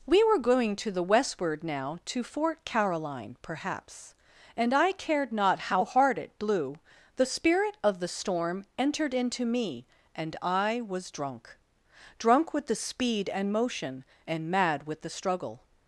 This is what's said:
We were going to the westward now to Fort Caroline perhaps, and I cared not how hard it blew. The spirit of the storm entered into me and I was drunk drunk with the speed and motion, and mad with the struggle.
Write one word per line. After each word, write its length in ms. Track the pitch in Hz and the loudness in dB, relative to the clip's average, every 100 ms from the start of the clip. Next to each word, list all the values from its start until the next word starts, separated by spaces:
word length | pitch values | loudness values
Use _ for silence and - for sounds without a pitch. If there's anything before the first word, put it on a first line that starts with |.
We 180 | - 359 | 4 4
were 160 | 453 403 | 6 4
going 360 | 233 254 226 202 | 4 2 2 -2
to 140 | 220 | -4
the 120 | 180 | -2
westward 600 | 180 220 269 - 175 151 | 4 4 4 -2 -2 -2
now 360 | 165 139 135 170 | -4 -4 -4 -8
to 180 | - 254 | -8 -6
Fort 420 | 233 294 320 320 | -6 -2 -2 -2
Caroline 720 | - 233 208 165 156 135 104 127 | -2 0 0 0 -4 -8 -10 -14
perhaps, 760 | - 156 190 156 - - - _ _ _ - - | -12 -8 -6 -6 -10 -20 -20 _ _ _ -12 -2
and 160 | 233 | 2
I 180 | 269 359 | 4 2
cared 400 | 381 - 294 269 | 0 0 0 0
not 280 | 220 196 160 | 2 2 2
how 260 | - 190 | 2 0
hard 320 | 196 254 277 180 | 4 4 4 2
it 200 | 135 _ | -6 _
blew. 380 | 208 196 135 151 _ - _ | 0 0 0 -6 _ -20 _
The 100 | - | 0
spirit 520 | 262 - 330 349 415 403 | 0 2 2 2 0 0
of 160 | 208 185 | 0 0
the 80 | 175 | -6
storm 580 | - - 175 170 185 - - | -4 -2 -2 -2 -4 -8 -2
entered 360 | 269 294 302 | -2 0 -2
into 320 | 254 247 - | 0 -2 -2
me 400 | 240 247 214 120 - _ _ | 0 0 -2 -6 -14 _ _
and 200 | - 160 - | -8 -8 -4
I 400 | 175 185 208 240 | -2 0 0 -2
was 300 | 220 185 185 | -4 -6 -8
drunk 460 | - 139 117 - - _ _ _ - - _ | -8 -8 -8 -16 -20 _ _ _ -20 -20 _
drunk 320 | 226 254 330 | 4 4 4
with 140 | 294 285 | -4 -2
the 80 | |
speed 540 | 214 - - 247 220 190 | -4 -4 -2 0 0 -2
and 220 | 190 202 | -2 0
motion, 540 | 214 247 - 143 131 - _ - | 0 -2 -2 -8 -8 -16 _ -6
and 240 | 160 160 | -4 0
mad 340 | 190 175 147 | 2 2 2
with 180 | 151 151 | -4 -8
the 60 | 165 | -8
struggle. 540 | - 196 180 135 113 _ _ | -4 -2 -2 -4 -10 _ _